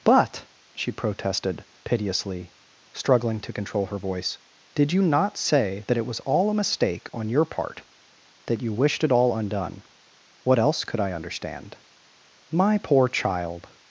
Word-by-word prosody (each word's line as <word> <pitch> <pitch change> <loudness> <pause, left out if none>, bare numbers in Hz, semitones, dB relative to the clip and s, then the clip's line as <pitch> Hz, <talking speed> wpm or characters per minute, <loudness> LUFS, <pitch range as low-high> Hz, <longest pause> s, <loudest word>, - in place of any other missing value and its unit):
"But," - - +5 0.3
she - - -3
protested, 95 -3 -3 0.2
piteously, 95 -5 -2 0.4
struggling 120 -4 +2
to - - -9
control 100 -1 -3
her 100 +1 -6
voice, 95 -1 -4 0.3
"did 145 +2 +2
you 190 - +4
not 180 +3 +3
say 105 -8 +2
that 125 - +2
it 115 - -1
was 115 - -4
all 180 +9 +2
a - - 0
mistake 210 -2 0
on 110 -2 -5
your 145 +7 +4
part - - -6 0.6
that 115 - -1
you 115 -3 -2
wished 145 +8 +2
it 155 - +3
all 125 -1 +5
undone? 100 -4 -4 0.6
What 130 -1 +5
else 150 +7 +3
could 115 - -5
I 100 -2 0
understand?" 85 -1 -8 0.7
"My 190 +7 +4
poor 135 -9 +4
child!" 85 -7 -2
115 Hz, 155 wpm, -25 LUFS, 100-145 Hz, 0.7 s, But